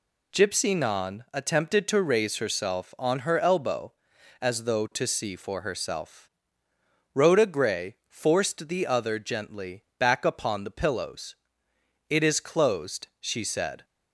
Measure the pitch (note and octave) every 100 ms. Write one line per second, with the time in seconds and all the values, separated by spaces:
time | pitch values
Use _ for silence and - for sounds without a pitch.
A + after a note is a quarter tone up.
0 | _ _ _ - G3+ - G#3+ F#3 B2 G2+
1 | F#2 G2+ - C#3+ - D#3 D#3+ G#3 F3+ G#3+
2 | E3+ A#2 G#2+ - G#2+ - G2 F#2 - -
3 | B2+ C3 C3+ E3+ F3 F#3 A2+ C2+ G2 _
4 | _ _ - _ B2 A2+ A#2 A2 G#2+ -
5 | B2+ - G#2+ F2+ - F#2+ G2 F2+ - D#2+
6 | D#2 - _ _ _ _ _ _ _ _
7 | _ C3+ D#3 F#3 G#3+ C#3+ A#2+ F2+ F2+ _
8 | _ - D#3 F3 G3+ - D3+ F3+ F3 B2+
9 | A2 A2 G#2 A2+ G#2 G#2 F#2 F#2 _ _
10 | B2 B2+ E3+ - A#2 G2+ G2+ - E3 A2+
11 | D2+ - - - _ _ _ _ _ _
12 | _ D#3 D#3 D3 - E3 C#3+ F#2 F2+ -
13 | - _ - A#2 G2+ - E2 B1+ _ _
14 | _